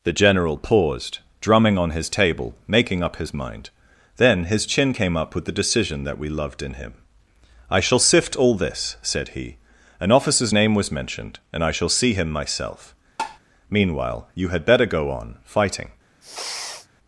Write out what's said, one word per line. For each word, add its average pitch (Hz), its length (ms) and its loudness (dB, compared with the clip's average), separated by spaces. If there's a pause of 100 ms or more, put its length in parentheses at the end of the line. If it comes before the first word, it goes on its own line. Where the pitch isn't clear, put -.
The 85 100 -2
General 90 440 4
paused, 78 600 0 (220)
drumming 107 360 4
on 87 140 0
his 80 180 -4
table, 80 480 0 (100)
making 98 360 2
up 80 140 -4
his 78 180 -8
mind. 60 340 -10 (480)
Then 107 280 4
his 104 200 0
chin 135 300 0
came 90 240 0
up - 180 -4
with 82 80 -4
the - 80 -6
decision 87 520 -2
that 69 140 -6
we 76 120 -8
loved 76 320 -6
in 67 140 -10
him. 62 180 -14 (760)
"I 95 120 4
shall 123 180 2
sift - 380 2
all 123 180 6
this," - 460 -4
said - 280 -6
he. 62 280 -12 (420)
"An 95 120 2
officer's 127 420 2
name 107 240 4
was 101 160 0
mentioned, 64 480 -10 (120)
and 82 120 -4
I 80 80 0
shall 82 180 -2
see 123 240 2
him 87 160 -2
myself. 73 640 -8 (760)
Meanwhile 69 640 0
you 90 160 -4
had 85 160 -4
better 123 200 6
go 78 240 -2
on, 57 320 -10
fighting." - 520 -4 (1160)